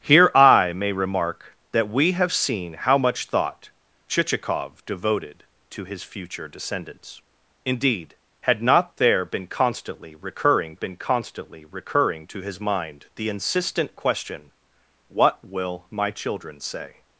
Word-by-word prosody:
Here 170 +4 +9
I 135 -10 +9
may 100 +3 -2
remark 95 -3 -3 0.2
that 115 -2 +2
we 140 - +3
have 180 -1 +1
seen 90 -6 0
how 130 +12 +3
much 125 -2 0
thought - - -2 0.4
Chichikov - - -2
devoted 100 -5 -3 0.2
to 100 - -10
his 95 -1 -9
future 90 -3 -10
descendants. 75 - -9 0.4
Indeed, 125 - 0 0.3
had - - +1
not - - +4
there 90 - +4
been 95 - -6
constantly 80 -2 -3
recurring 80 +1 0
been 90 +2 -8
constantly 115 -10 -4
recurring 80 +1 -1
to 100 - -10
his 100 0 -9
mind 90 -9 -4
the 110 0 -4
insistent 175 - -2
question, - - -4 0.6
"What - - +3
will 90 -1 -6
my 105 -1 -2
children 75 -7 -7
say?" - - -9
95 Hz, 135 wpm, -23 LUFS, 90-120 Hz, 0.6 s, Here